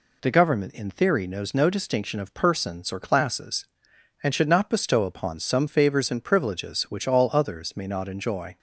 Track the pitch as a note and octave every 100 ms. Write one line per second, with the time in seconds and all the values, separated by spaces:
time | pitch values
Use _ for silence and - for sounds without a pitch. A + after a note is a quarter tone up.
0 | _ _ C3 D#3+ E3+ A2+ F#2+ - G2+ -
1 | F#3+ C3+ F#2 G2 G2+ C3+ D#3+ G3 - A2
2 | G#2 G#2+ G2 - F3 D#3+ - F2 - F#2
3 | - E3+ C3+ - - - - _ _ _
4 | _ _ C#3+ - D3+ F3 G#3 G#3+ - A#2+
5 | F#2+ - F#2 E2 - B2+ D3 - D3 C#3
6 | B2+ A#2+ - G3 B2 F2 F2 - - G2+
7 | - B2+ B2+ D3 C#3+ E2 E2+ - G2 G2
8 | F#2+ F#2+ A#2 F#2+ E2+ F#2